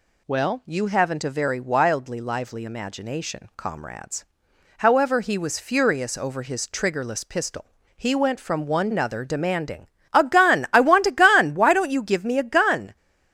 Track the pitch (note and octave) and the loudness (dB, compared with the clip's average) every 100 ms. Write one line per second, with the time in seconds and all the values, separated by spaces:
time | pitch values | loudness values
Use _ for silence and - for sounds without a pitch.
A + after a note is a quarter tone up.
0 | _ _ - C3+ D3 B3+ - E3+ G#3 G3 | _ _ -6 -2 -2 -4 -6 -4 0 0
1 | F3 D#3 D3 C#3+ C#3+ B2+ B2 B2 E3 D3 | 0 0 -4 -2 -2 -2 0 2 4 2
2 | B2+ A#2+ A#2+ A#2+ B2 A2+ A2+ A#2 G2 G2+ | -4 -10 -6 -6 -6 -10 -10 -10 -10 -10
3 | G#2+ D3 - - - - F#2 D#2 D2 A#1+ | -8 -8 -8 -12 -16 -12 -10 -10 -14 -16
4 | - - _ _ _ _ _ _ A3 B3+ | -14 -14 _ _ _ _ _ _ 2 2
5 | C4+ B3+ G3+ G3+ D#3+ - - C4 B3+ C#3+ | 2 -2 -2 -4 -4 -8 -4 0 2 0
6 | B2 - C3+ C3 B2 B2 - - F#3+ D3+ | -6 -6 -6 -8 -8 -8 -8 -4 -4 -4
7 | B2 A2 - F3+ - - - _ _ _ | -6 -8 -8 -8 -6 -12 -16 _ _ _
8 | A#3+ C4+ C4+ B3+ - D#3+ D3 D#3+ G#3 G#3 | -4 0 0 -2 -6 -6 -2 -2 0 -2
9 | A#2+ A2 C3 D3 F3 F3+ D3+ E2+ F2 _ | -2 -4 -6 -4 -2 -4 -6 -12 -16 _
10 | _ C#4 C#4 F4+ F#4 G#3+ - A#3 C4 F#4+ | _ 2 6 4 6 2 4 4 6 4
11 | G4 B3+ F#4 G4+ E3 D3+ A#3+ F4+ E4+ C4+ | 4 6 6 8 4 2 4 4 2 -4
12 | G#3 F#3+ G#3+ B3+ A#3+ E4 G#4 F3+ G2+ _ | 0 -2 0 -2 2 2 2 0 -6 _
13 | _ _ _ | _ _ _